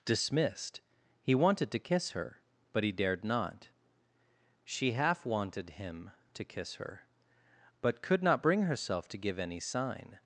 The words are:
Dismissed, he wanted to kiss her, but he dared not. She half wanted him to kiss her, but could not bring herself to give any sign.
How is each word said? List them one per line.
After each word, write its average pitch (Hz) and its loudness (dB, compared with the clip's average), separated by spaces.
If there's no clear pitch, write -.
Dismissed, - 0
he 131 4
wanted 160 4
to 113 -2
kiss - 0
her, - -6
but 107 2
he 107 2
dared 92 0
not. 110 -2
She - 0
half 151 0
wanted 101 -2
him 87 -10
to - -10
kiss - -8
her, - -12
but 120 0
could 185 2
not 165 6
bring 185 4
herself 120 0
to - -8
give 98 -2
any 87 -4
sign. 127 -6